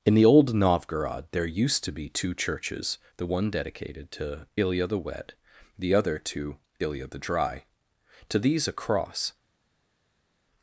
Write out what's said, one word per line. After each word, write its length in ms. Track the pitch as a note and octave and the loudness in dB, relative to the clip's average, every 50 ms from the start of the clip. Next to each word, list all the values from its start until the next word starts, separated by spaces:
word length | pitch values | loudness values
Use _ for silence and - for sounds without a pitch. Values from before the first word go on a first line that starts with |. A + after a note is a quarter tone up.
| _ | _
In 120 | A2 G#2+ | 6 6
the 100 | A2 A2 | 8 8
old 300 | A2 C3+ D3+ C#3+ B2+ A2+ | 10 10 10 8 8 2
Novgorod 680 | G#2 G2 F#2 F2 E2+ - - E2 D#2 D2+ C2 B1 B1 D#2 - | 2 4 4 4 2 0 -6 -6 -4 -4 -4 -6 -8 -10 -6
there 140 | - F2 E2 | -4 -4 -4
used 380 | E2 D#2+ F#2 A#2 - - - - | -2 -2 -2 0 2 0 0 -2
to 80 | - | -4
be 180 | D2 D2+ D2 D2 | -8 -8 -12 -6
two 240 | _ - - F2+ F2 | _ -4 -4 -4 -4
churches, 640 | - - - D#2 - - - - - - - - - _ _ _ | -4 -4 -4 -4 -6 -6 -8 -8 -6 -6 -6 -8 -8 _ _ _
the 100 | - F2+ | -8 -4
one 240 | F2 F2+ F2+ G#2 G#2+ | -2 -2 -2 -2 -2
dedicated 580 | F#2 E2 C#2+ C#2 - - - - C#2+ C#2 C#2+ - - | -2 -4 -6 -6 -10 -12 -14 -12 -12 -14 -16 -16 -10
to 340 | - D2+ D2 D2 D2 - _ _ | -8 -8 -8 -8 -10 -12 _ _
"Ilya 300 | G#2 G2+ F#2 F2+ F2+ F2+ | -2 0 0 0 -2 -2
the 100 | F2+ G#2+ | -2 -2
Wet," 360 | F#2+ D2+ C#2 - - - - - _ _ _ _ - - _ _ | -4 -4 -8 -10 -10 -14 -14 -18 _ _ _ _ -20 -20 _ _
the 160 | - F2+ F2+ F#2+ | -6 0 2 2
other 240 | G2+ G2+ F2+ D#2 | 4 2 0 -4
to 400 | D2+ _ - - D2+ D2 D2 C#2 _ _ _ _ _ | -4 _ -8 -8 -6 -8 -8 -10 _ _ _ _ _
"Ilya 260 | D#2 D#2 D2 C2+ C2 C2+ | -6 -6 -6 -8 -10 -12
the 100 | - C#2+ | -12 -12
Dry." 460 | - - E2+ E2+ D2 - B1+ - _ _ _ _ _ _ _ _ _ _ _ - - _ | -6 -2 0 0 0 -2 -4 -10 _ _ _ _ _ _ _ _ _ _ _ -20 -12 _
To 100 | - G#2+ | -2 0
these 280 | G#2+ C3+ D#3+ D#3 - | 2 2 0 0 -2
a 60 | - - | -4 -4
cross 600 | - - - A2 F2+ E2 E2+ - - - - _ _ _ _ _ _ _ _ _ _ _ _ _ _ _ _ _ _ _ _ _ _ _ _ _ _ | -6 -2 0 0 0 -2 -4 -6 -6 -6 -8 _ _ _ _ _ _ _ _ _ _ _ _ _ _ _ _ _ _ _ _ _ _ _ _ _ _